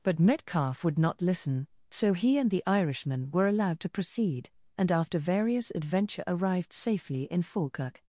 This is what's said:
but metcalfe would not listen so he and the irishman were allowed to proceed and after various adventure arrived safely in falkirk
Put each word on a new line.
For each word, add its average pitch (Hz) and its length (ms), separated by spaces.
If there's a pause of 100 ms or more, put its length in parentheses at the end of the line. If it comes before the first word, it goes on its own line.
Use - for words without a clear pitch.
but 170 160
metcalfe 165 640
would 151 140
not 160 240
listen 147 460 (240)
so 202 220
he 240 260
and 254 100
the 185 160
irishman 139 680
were 185 160
allowed 202 340
to 175 80
proceed 180 600 (280)
and 185 140
after 165 280
various 214 560
adventure 180 500
arrived 180 480
safely 147 520
in 175 180
falkirk 139 580 (180)